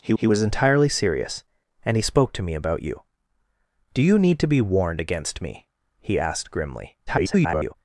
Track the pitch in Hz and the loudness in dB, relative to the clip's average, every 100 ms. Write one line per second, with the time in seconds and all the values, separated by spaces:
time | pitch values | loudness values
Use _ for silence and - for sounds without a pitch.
0 | - 110 110 104 107 - 135 143 147 - | 0 0 2 2 0 2 2 4 2 0
1 | 98 69 - - _ _ _ _ - 113 | -2 -2 -6 -10 _ _ _ _ -2 -2
2 | - 143 131 - 90 78 80 80 76 - | 2 2 2 -2 -6 -4 -4 -4 -4 -8
3 | _ _ _ _ _ _ _ _ _ 123 | _ _ _ _ _ _ _ _ _ 0
4 | 156 208 180 160 156 143 104 95 87 82 | 4 4 4 2 2 2 4 2 0 -2
5 | 80 85 73 - 85 - _ _ _ _ | -4 -4 -6 -8 -10 -12 _ _ _ _
6 | - 90 82 76 - 90 73 60 50 _ | -4 -2 -2 -4 -6 -6 -6 -10 -16 _
7 | - - - 202 156 80 76 - | -4 -2 2 2 2 0 -4 -8